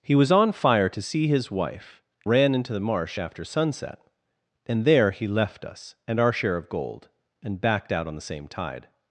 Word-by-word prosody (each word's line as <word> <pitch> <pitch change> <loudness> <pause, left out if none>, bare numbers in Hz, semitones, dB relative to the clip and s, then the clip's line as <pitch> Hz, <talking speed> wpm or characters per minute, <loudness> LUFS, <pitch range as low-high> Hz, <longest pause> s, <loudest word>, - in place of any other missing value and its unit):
He 145 - +2
was 140 +2 +6
on 210 +4 +7
fire 105 - +3
to 105 - -9
see 155 +9 -1
his 140 -6 +1
wife, 90 -8 -6 0.3
ran 135 +3 +5
into 125 -2 -2
the 100 - -4
Marsh 100 -6 -3
after - - -8
sunset, 155 -3 -3 0.7
and 115 -3 -2
there 150 -10 +6
he 110 +3 -6
left 105 0 -2
us - - -15
and 115 0 -2
our 120 0 +4
share 90 -5 -1
of 85 - -10
gold, - - -8 0.3
and 95 -3 -7
backed 110 -2 0
out 80 0 -2
on 80 - -9
the 75 - -11
same 75 -1 -10
tide. - - -9
110 Hz, 205 wpm, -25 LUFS, 95-140 Hz, 0.7 s, on